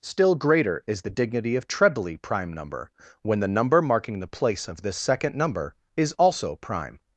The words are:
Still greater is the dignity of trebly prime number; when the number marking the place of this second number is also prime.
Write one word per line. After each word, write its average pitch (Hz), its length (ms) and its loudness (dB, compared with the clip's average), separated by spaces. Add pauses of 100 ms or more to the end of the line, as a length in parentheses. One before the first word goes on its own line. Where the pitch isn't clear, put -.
Still 190 300 2
greater 147 540 2
is 104 160 -4
the 104 80 -8
dignity 117 460 -2
of 123 120 -6
trebly 113 480 2
prime 90 380 -6
number; 73 360 -10 (320)
when 104 180 2
the 98 100 2
number 127 320 4
marking 117 380 0
the 92 80 -10
place - 400 -2
of 87 140 -12
this 98 140 -4
second 139 400 0
number 107 400 -4 (220)
is 156 200 0
also 165 380 2
prime. 80 440 -8 (160)